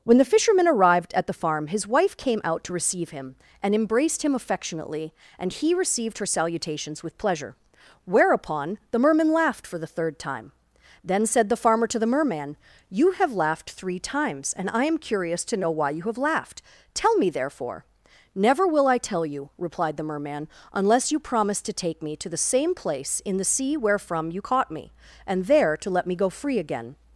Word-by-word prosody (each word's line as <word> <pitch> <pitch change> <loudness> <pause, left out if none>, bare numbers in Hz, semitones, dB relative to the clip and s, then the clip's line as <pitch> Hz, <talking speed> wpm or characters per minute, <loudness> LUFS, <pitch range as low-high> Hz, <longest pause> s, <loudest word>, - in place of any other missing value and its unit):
When 235 +1 +8
the 270 - +7
fisherman 430 - +5
arrived 180 - +5
at 185 - 0
the 195 - -6
farm, 155 -3 -1
his 210 +4 -2
wife 300 - +3
came 230 -6 -1
out 165 0 -2
to 180 - -8
receive 175 -1 -1
him, 135 -3 -12 0.3
and 200 +1 +1
embraced 240 +9 +1
him 295 - +3
affectionately, 160 -8 -5 0.2
and 180 +1 -5
he 320 +4 +1
received 235 - 0
her 205 - -4
salutations 160 -3 -3
with 165 - -11
pleasure; 180 -9 -3 0.5
whereupon 155 +7 +2
the 235 - +1
merman 315 +3 +5
laughed 315 -7 +1
for 175 - -8
the 160 -1 -11
third 165 -3 -3
time. - - -9 0.5
Then 195 +4 +1
said 225 0 +3
the 240 - +1
farmer 230 0 +4
to 235 - -2
the 225 - +1
merman, 225 - 0 0.3
"You 300 - +4
have 370 - 0
laughed 160 -2 -1
three 185 -1 -7
times, 165 - -2
and 195 +1 -4
I 235 +5 +1
am 320 +1 +1
curious 180 - -3
to 230 - -3
know 170 -3 -1
why 155 -3 0
you 160 +4 -7
have 230 +1 -4
laughed. 300 +4 -1 0.3
Tell 430 0 +3
me, 360 - +3
therefore." - - -6 0.5
"Never 260 - +4
will 295 -6 +4
I 250 -2 +4
tell 170 -8 -3
you," 145 -1 -9
replied 170 -3 -4
the 160 - -5
merman, 145 0 -7 0.2
"unless 225 +8 +3
you 310 - +1
promise 210 -7 0
to 215 - -5
take 165 -3 -5
me 155 -1 -7
to 195 - -9
the 165 - +1
same 290 +8 +2
place - - -3
in 195 -2 -2
the 190 -2 +2
sea 270 +3 +1
wherefrom 180 - -1
you 195 +3 -7
caught 255 -1 0
me, 155 - -12 0.3
and 185 -1 -2
there 295 - +5
to 200 - -7
let 180 -2 0
me 180 0 -3
go 195 +1 +1
free 265 +5 -3
again." 145 - -7
195 Hz, 200 wpm, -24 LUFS, 165-260 Hz, 0.5 s, When